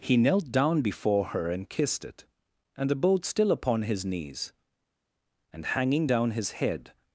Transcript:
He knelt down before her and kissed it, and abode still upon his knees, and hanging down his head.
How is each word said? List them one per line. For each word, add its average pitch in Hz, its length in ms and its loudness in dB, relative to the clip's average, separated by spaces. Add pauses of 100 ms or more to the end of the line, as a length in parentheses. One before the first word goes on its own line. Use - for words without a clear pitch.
He 123 140 4
knelt 143 340 4
down 147 300 2
before 101 440 0
her 85 260 -2
and 92 180 -4
kissed - 340 -2
it, - 220 -14 (500)
and 135 160 -2
abode 175 320 2
still 214 280 0
upon 117 320 0
his 101 200 -2
knees, 85 480 -6 (1000)
and 78 240 -8
hanging 135 320 2
down 117 240 2
his 107 220 -4 (100)
head. 87 300 -4 (220)